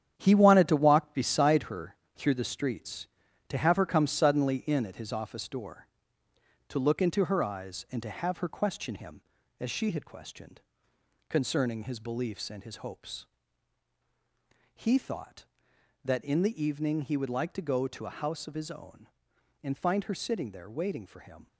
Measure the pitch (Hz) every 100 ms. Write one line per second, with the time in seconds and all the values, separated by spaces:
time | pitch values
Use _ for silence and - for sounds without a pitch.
0 | _ _ 196 202 202 196 165 147 151 151
1 | - - 123 - 147 156 - 95 78 _
2 | _ - 151 127 117 - 143 98 - -
3 | - _ _ _ _ 131 156 175 185 165
4 | 151 - 147 147 139 131 139 147 104 95
5 | 107 113 107 113 - 127 98 78 _ _
6 | _ _ _ _ _ _ _ 143 131 151
7 | 180 202 160 185 113 98 95 - - 123
8 | 107 - 175 180 170 - 202 - - 101
9 | 90 76 _ _ _ _ 123 - 220 165
10 | - - - - 80 - _ _ _ _
11 | _ _ _ 151 131 135 123 113 107 117
12 | 113 120 120 101 - 104 110 104 117 95
13 | - - - _ _ _ _ _ _ _
14 | _ _ _ _ _ _ _ _ 220 254
15 | - 85 - - _ _ _ _ _ _
16 | - 127 143 151 196 190 151 147 151 156
17 | 143 143 131 123 170 - 143 127 131 -
18 | 101 - 151 165 - 147 156 147 90 -
19 | 113 _ _ _ _ _ 139 139 180 196
20 | 190 190 - 220 120 92 90 123 190 151
21 | 95 - - 80 -